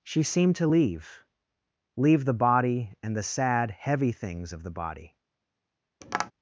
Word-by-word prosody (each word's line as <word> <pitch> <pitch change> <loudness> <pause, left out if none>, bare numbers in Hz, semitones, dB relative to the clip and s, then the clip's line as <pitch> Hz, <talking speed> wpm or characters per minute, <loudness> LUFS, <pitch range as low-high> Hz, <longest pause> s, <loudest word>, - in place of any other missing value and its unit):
She 155 - 0
seemed 180 +4 +3
to 170 -2 +1
leave 140 - 0 0.7
leave 150 +3 +5
the 130 -4 -1
body 120 -3 +2
and 110 0 -5
the 105 - -3
sad, 120 +2 0
heavy 135 +5 -1
things 90 -5 -10
of 80 -2 -13
the 90 - -11
body. 85 -1 -10
120 Hz, 140 wpm, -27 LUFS, 90-140 Hz, 0.7 s, leave